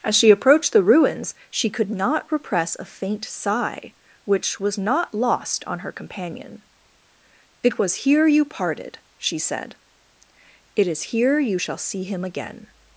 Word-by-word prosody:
As 215 - +1
she 220 0 +9
approached 275 +10 +5
the 430 -3 +7
ruins 320 - +4 0.2
she 225 - 0
could 215 -1 -3
not 250 +11 -1
repress 180 - -1
a - - -11
faint 205 +2 -6
sigh, 210 +3 -4 0.3
which 200 -1 0
was 205 +1 -2
not 245 - -1
lost 240 +4 -1
on - - -6
her - - -8
companion. 180 -4 -11 1.0
"It 245 - +2
was 190 +6 -1
here 300 +3 +6
you 300 -1 +5
parted," 290 - -6 0.2
she - - -2
said. - - -4 1.0
"It 205 -3 +4
is 160 -3 -4
here 255 +6 +3
you 215 -11 0
shall - - -4
see 190 -1 -4
him 185 -2 -6
again." 185 -2 -9
215 Hz, 155 wpm, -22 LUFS, 195-280 Hz, 1.0 s, she